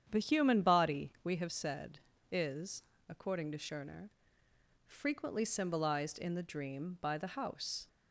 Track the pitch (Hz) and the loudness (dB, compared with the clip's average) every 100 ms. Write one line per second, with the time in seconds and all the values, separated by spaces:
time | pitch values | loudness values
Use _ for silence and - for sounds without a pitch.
0 | _ 214 - 311 277 226 180 175 160 143 | _ 0 4 6 6 6 8 8 6 0
1 | 143 - 175 180 170 - 156 143 147 - | -6 -8 -4 -2 -2 -4 -4 -4 -8 -14
2 | _ _ _ 180 151 139 185 - _ _ | _ _ _ -2 0 -2 -8 -10 _ _
3 | - 165 190 185 151 151 - 151 143 156 | -16 -8 -4 -2 -4 -6 -6 -8 -8 -12
4 | 202 _ _ _ _ _ _ _ _ - | -14 _ _ _ _ _ _ _ _ -4
5 | 285 285 - 208 220 - 180 165 156 147 | -4 -2 -4 -2 0 0 0 2 2 0
6 | 151 - 175 170 175 151 139 135 170 180 | -2 -4 -4 -4 -4 -6 -6 -6 -6 -4
7 | 147 156 180 - 254 - - - - _ | -4 -2 -4 -4 -6 -4 -6 -6 -8 _
8 | _ | _